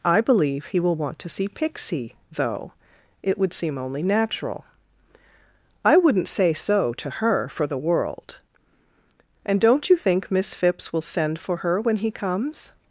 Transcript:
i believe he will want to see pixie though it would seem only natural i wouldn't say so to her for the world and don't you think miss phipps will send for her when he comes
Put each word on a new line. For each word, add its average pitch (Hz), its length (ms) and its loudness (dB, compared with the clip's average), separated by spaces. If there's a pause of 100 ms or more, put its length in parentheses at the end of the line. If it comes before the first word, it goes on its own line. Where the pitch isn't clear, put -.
i 175 180 4
believe 151 460 2
he 185 120 0
will 175 160 2
want 151 240 -6
to 175 100 -10
see 196 180 -4
pixie 180 680 -6 (160)
though - 420 -4 (480)
it 190 160 -2
would 185 160 0
seem 151 240 -2
only 131 240 -6
natural 196 640 -2 (1200)
i 240 120 8
wouldn't 285 300 4
say 175 260 2
so 160 400 0
to - 160 -8
her 143 380 0
for 147 200 -2
the 143 100 -4
world 143 640 -2 (1040)
and 196 140 0
don't 240 300 4
you 359 80 8
think 190 340 0
miss 190 220 0
phipps - 380 0
will 165 100 0
send 160 380 -2
for 175 180 -4
her 180 240 0
when 226 160 0
he 214 140 -2
comes 214 600 -4 (180)